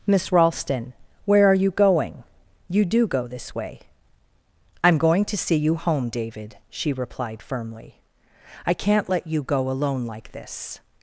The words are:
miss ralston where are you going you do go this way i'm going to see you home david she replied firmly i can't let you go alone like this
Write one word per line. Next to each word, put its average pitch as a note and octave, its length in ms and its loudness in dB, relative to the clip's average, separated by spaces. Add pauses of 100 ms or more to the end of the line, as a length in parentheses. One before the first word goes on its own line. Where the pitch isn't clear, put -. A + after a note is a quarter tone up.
miss G3 240 2
ralston D#3+ 640 0 (320)
where G3+ 240 6
are F#3+ 60 6
you F#3+ 160 2
going E3 520 2 (440)
you G3+ 180 2
do A3 220 2
go B2+ 200 -2
this A#2+ 260 -12
way - 280 -8 (1000)
i'm F3 140 6
going E3 280 2
to G#3 120 -6
see - 200 0
you D#3 180 2
home D3 340 -2
david A2+ 480 -8 (120)
she - 240 -4
replied A#2+ 500 -6
firmly A#2 540 -8 (680)
i F3 100 0
can't G#3 340 0
let F3+ 180 -2
you D#3 160 -2
go C3 260 -2
alone C3+ 360 -2
like A2 260 -10
this - 480 -14 (240)